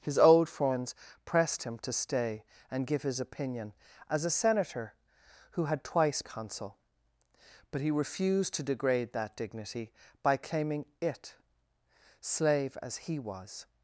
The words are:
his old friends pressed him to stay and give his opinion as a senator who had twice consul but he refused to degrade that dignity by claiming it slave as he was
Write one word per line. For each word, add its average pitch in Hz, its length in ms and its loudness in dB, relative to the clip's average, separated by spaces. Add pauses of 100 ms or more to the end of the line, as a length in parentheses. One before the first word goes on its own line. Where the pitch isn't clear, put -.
his 139 160 -2
old 160 320 10
friends 131 460 -2 (300)
pressed - 380 2
him 117 160 -6
to 127 140 -6
stay 113 500 -2 (280)
and 131 160 -2
give 143 160 -2
his 127 160 -2
opinion 123 540 -6 (360)
as 151 160 -2
a 170 60 0
senator 185 640 0 (560)
who 165 140 -2
had 147 180 -2
twice 156 400 2
consul 107 540 -10 (960)
but 139 80 -2
he 151 100 0
refused 190 640 0
to - 100 -4
degrade 127 520 0
that 110 240 -4
dignity 110 560 -8 (280)
by 139 140 4
claiming 151 480 -4 (160)
it - 360 -4 (840)
slave 143 600 0
as - 260 -10
he 160 100 -2
was 98 480 -10 (180)